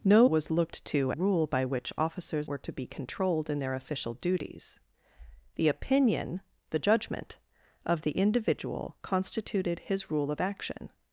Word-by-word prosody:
No 210 Hz, +4 st, +9 dB
was 160 Hz, -, +4 dB
looked 165 Hz, 0 st, 0 dB
to 135 Hz, -3 st, +1 dB
rule 180 Hz, -2 st, +2 dB
by 130 Hz, -3 st, +1 dB
which 130 Hz, -1 st, -3 dB
officers 155 Hz, -2 st, 0 dB
were 145 Hz, -, -3 dB
to -, -, -8 dB
be 130 Hz, -, -6 dB
controlled 155 Hz, +3 st, -2 dB
in 145 Hz, -, -1 dB
their 130 Hz, -1 st, -2 dB
official 130 Hz, -3 st, -4 dB
duties. 175 Hz, +6 st, -3 dB, 0.8 s
The 160 Hz, -, +3 dB
opinion, 225 Hz, -, +2 dB, 0.3 s
the 155 Hz, -, +1 dB
judgment, 215 Hz, +8 st, +1 dB, 0.5 s
of 170 Hz, -2 st, +1 dB
the 150 Hz, -, 0 dB
individual 210 Hz, +6 st, 0 dB
constituted 185 Hz, -2 st, 0 dB
his 195 Hz, 0 st, -3 dB
rule 150 Hz, -2 st, 0 dB
of 150 Hz, -, -3 dB
action. 195 Hz, +2 st, -4 dB
160 Hz, 150 wpm, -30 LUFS, 145-190 Hz, 0.8 s, No